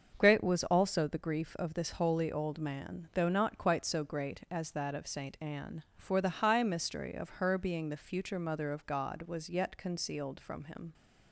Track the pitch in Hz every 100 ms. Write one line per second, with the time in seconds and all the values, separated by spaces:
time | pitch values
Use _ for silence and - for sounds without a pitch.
0 | _ - 208 214 180 180 - 175 196 -
1 | 151 156 165 156 160 - 165 170 160 -
2 | 170 165 160 - 151 151 151 139 - 180
3 | 165 - 175 190 214 - 185 170 - 160
4 | 147 147 139 - - 175 160 151 143 143
5 | - 147 135 - 151 147 143 160 - -
6 | - 190 185 - 214 233 233 170 - -
7 | - - - - 185 185 185 170 156 147
8 | - 180 - 185 165 156 147 147 - 143
9 | 135 160 170 170 156 175 190 - 185 175
10 | - 151 139 139 - - 147 - 165 -
11 | - _ -